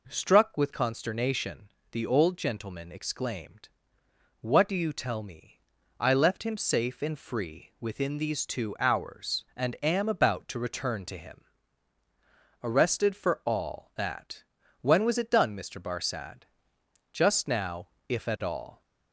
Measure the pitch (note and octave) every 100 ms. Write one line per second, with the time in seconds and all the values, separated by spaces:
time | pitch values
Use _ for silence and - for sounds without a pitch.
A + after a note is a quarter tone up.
0 | - - - G3 A3 - C#3+ - A#2+ A#2
1 | - A2+ B2+ C3+ - D#2+ G#2 _ _ A#2
2 | G#2+ C3 E3 F3+ C#3 G#2+ G2+ F2 E2+ E2+
3 | - - B2+ G#2+ C#3+ - - _ _ _
4 | _ _ _ _ A2+ D3 G3+ F#3 E3 -
5 | B2+ A2+ G#2 D#2+ - _ _ _ _ _
6 | B2+ C3+ D#3+ - A3 A3 - B2+ B2 -
7 | D#3 D3+ - A#2+ E2+ D#2 - _ A#2 -
8 | C#3 D3 D3+ D3+ - - A2 - B2+ A2
9 | E2 - - - _ - B2+ - D3+ F#3
10 | G#3+ G3+ A#2 F#2 - A#2+ A#2+ - C3 A2
11 | F2+ F2+ D#2+ - _ _ _ _ _ _
12 | _ _ _ _ _ _ A#2+ A#2+ E3+ -
13 | G3+ F#3+ F3+ - - G#2+ D#2+ - _ -
14 | G2 - - - _ _ _ _ C3 E3+
15 | A3+ A#3 A#3 A#3 B2 G2+ - G2 F#2 F2
16 | - E2 C#2+ - _ _ _ _ _ _
17 | _ - F3+ - - A#2 F#2 F2 F2+ _
18 | _ A#2 - A2 F#2 D2 A#1 - _ _
19 | _